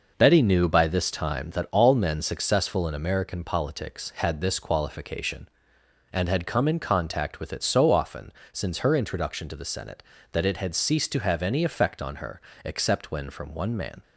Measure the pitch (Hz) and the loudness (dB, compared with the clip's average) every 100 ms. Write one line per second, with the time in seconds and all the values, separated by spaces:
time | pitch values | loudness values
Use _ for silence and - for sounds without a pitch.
0 | _ _ 127 165 110 90 87 82 82 90 | _ _ 6 8 6 6 6 4 4 2
1 | - - 78 67 76 90 - 98 120 135 | -2 -4 -4 -4 -4 -6 -2 4 6 6
2 | 87 78 - 85 - 101 - 95 82 73 | 2 -2 -4 -4 0 0 0 -2 -2 -2
3 | 82 95 92 90 85 87 73 - 80 - | -2 -2 -2 -6 -2 -2 -2 -6 -10 -10
4 | - - 87 78 92 - - 80 73 - | -12 -4 -2 0 -2 -2 -2 0 0 -6
5 | - - - 67 - _ _ _ _ _ | -10 -6 -6 -8 -14 _ _ _ _ _
6 | _ 92 87 92 85 120 143 160 - 95 | _ -2 0 0 0 0 2 0 2 2
7 | 82 - 71 - - 64 - 123 156 90 | 2 -4 -6 -8 -10 -6 0 4 6 4
8 | 73 62 - - - - 95 85 131 151 | 2 -10 -14 -20 -16 -4 -4 0 2 2
9 | 104 87 78 - 80 73 - - 52 50 | 0 -2 -4 -4 -10 -8 -8 -10 -10 -16
10 | _ - - 82 92 92 92 - - 151 | _ -20 -4 0 0 -2 -4 -2 0 0
11 | - - 98 82 90 135 170 - 85 - | 0 -2 0 0 0 0 -2 0 0 0
12 | 71 73 55 - - - - - - 98 | -8 -6 -10 -10 -20 -10 -8 -4 0 0
13 | - 78 69 - 71 76 98 113 62 - | -2 -6 -6 -10 -10 -4 -4 -2 -6 -10
14 | _ | _